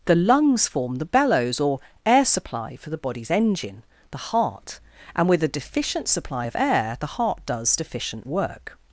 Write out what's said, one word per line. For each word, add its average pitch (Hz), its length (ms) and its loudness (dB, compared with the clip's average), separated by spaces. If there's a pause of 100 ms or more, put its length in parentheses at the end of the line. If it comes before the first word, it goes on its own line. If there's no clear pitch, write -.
The 170 100 6
lungs 247 520 4
form 127 300 -4
the 151 80 -2
bellows 165 540 2
or 143 200 2 (260)
air 254 200 6
supply 117 520 -4
for - 120 -14
the 156 80 -4
body's 120 340 -6
engine, 175 520 0 (280)
the - 60 -10
heart, - 640 -4 (360)
and 170 140 4
with 170 140 4
a 156 40 2
deficient 294 600 -4
supply 123 400 -4
of 117 100 -8
air 131 440 0
the 147 60 -4
heart - 400 -4
does 117 300 -2
deficient - 560 -6
work. - 520 -6 (140)